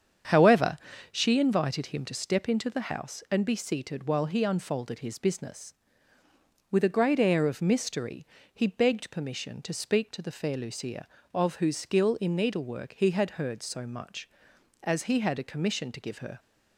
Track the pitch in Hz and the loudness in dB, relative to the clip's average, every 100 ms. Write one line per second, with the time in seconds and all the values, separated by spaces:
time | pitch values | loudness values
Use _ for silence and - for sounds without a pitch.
0 | _ _ - 160 185 233 - - - - | _ _ 4 8 10 8 4 -2 -14 -20
1 | - - - 247 277 196 147 151 - 147 | -12 -2 2 4 4 2 0 -2 -6 -8
2 | 131 123 - 190 - 226 240 254 214 - | -8 -8 0 0 2 0 0 -4 -4 -6
3 | - - - 190 196 226 - 143 - 135 | -8 -14 -2 0 2 -2 -2 -4 -4 -6
4 | 131 151 151 214 208 185 - 135 120 117 | -2 0 0 0 2 0 -2 -4 -4 -8
5 | 117 - 196 180 143 - - _ _ _ | -8 0 0 0 -10 -14 -20 _ _ _
6 | _ _ _ _ _ _ _ 196 190 220 | _ _ _ _ _ _ _ 2 2 4
7 | 240 277 202 170 151 135 170 254 - - | 2 4 4 4 2 2 2 2 0 -6
8 | 117 - - - - - 226 - 240 226 | -6 -10 -16 -20 -20 -2 -2 2 2 2
9 | - - 139 127 - 120 - 170 - 214 | -6 -6 -6 -6 -10 -12 -8 -8 0 0
10 | 220 - 175 - 156 131 117 - 127 110 | 0 -10 -10 -6 -4 -4 -6 -8 -8 -10
11 | - - _ 180 175 - 160 147 - 190 | -14 -20 _ 0 0 2 -2 -2 0 2
12 | 202 233 185 175 233 196 123 120 127 - | 4 2 0 0 0 -2 -6 -8 -10 0
13 | 196 180 202 - 135 113 - 131 123 120 | 2 2 -2 -2 -6 -6 -8 -8 -8 -10
14 | - - - _ _ _ _ _ - 165 | -10 -14 -14 _ _ _ _ _ -2 -2
15 | - 254 208 135 131 147 185 - 135 - | 0 0 2 -2 -6 -2 -2 -2 -6 -8
16 | 117 101 123 127 _ _ _ | -10 -8 -12 -12 _ _ _